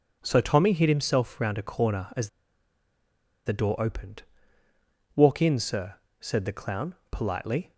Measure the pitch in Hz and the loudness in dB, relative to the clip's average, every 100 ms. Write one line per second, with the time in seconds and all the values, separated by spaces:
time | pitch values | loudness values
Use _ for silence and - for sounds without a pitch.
0 | _ _ - 131 - 147 196 165 160 147 | _ _ 0 0 4 4 4 4 2 2
1 | - 135 120 - 110 104 - - 117 98 | 2 0 0 -4 -4 -4 -6 -2 0 0
2 | 92 - 107 _ _ _ _ _ _ _ | -4 -6 -8 _ _ _ _ _ _ _
3 | _ _ _ _ - 104 104 107 110 - | _ _ _ _ -6 -2 -2 0 -4 -4
4 | 98 101 - _ _ _ _ _ _ _ | -12 -16 -20 _ _ _ _ _ _ _
5 | _ - 147 - 165 131 - 107 92 - | _ 6 6 6 2 2 -2 -6 -6 -14
6 | _ _ - 113 95 98 - 98 156 - | _ _ -6 -4 -4 -8 -6 -6 -6 -10
7 | _ - 107 90 - 131 - | _ -6 -4 -4 -4 -6 -6